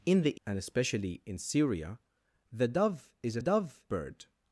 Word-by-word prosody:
In 180 Hz, +1 st, +6 dB
the 145 Hz, -3 st, +2 dB
And 100 Hz, -2 st, -3 dB
especially 105 Hz, -3 st, -1 dB
in 95 Hz, -4 st, -8 dB
Syria, 115 Hz, -, +1 dB, 0.5 s
the 125 Hz, +2 st, +2 dB
dove 180 Hz, -, +1 dB
is 120 Hz, -1 st, -2 dB
a -, -, 0 dB
dove 185 Hz, -, +1 dB
bird -, -, -5 dB
125 Hz, 160 wpm, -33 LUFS, 105-165 Hz, 0.5 s, In